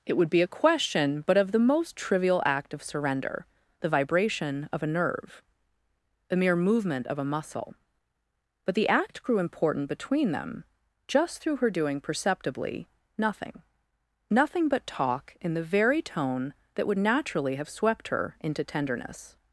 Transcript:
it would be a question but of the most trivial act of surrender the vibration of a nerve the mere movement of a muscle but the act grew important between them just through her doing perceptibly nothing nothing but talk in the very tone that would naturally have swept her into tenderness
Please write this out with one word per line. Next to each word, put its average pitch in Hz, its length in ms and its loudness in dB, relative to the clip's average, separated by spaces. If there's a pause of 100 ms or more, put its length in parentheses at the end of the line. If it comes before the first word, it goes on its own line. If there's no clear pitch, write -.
it - 80 -2
would 160 160 4
be 170 120 4
a - 180 -2
question 151 640 2
but 190 120 4
of 196 140 2
the 220 80 2
most 285 360 2
trivial 185 500 2
act 139 280 0
of 151 100 -10
surrender 139 640 -2 (360)
the 170 80 0
vibration 151 800 0
of 160 100 -4
a 160 60 -2
nerve - 560 -2 (880)
the 185 60 0
mere 185 200 4
movement 180 520 0
of 143 120 -4
a 139 60 -2
muscle 147 500 -6 (920)
but 190 80 0
the 214 160 2
act 294 320 0
grew 233 160 0
important 160 500 0
between 262 440 -2
them - 320 -6 (440)
just 320 320 0
through 302 180 -2
her 240 120 0
doing 147 320 -2
perceptibly - 840 -4 (280)
nothing - 460 -4 (680)
nothing 302 400 2
but 269 200 0
talk 131 520 -2
in 165 140 -2
the 165 100 -2
very 214 380 2
tone 131 540 -4 (180)
that - 140 -2
would 196 120 0
naturally 196 600 0
have 151 120 -8
swept - 380 -2
her - 320 -4
into 156 240 -4
tenderness - 760 -6 (160)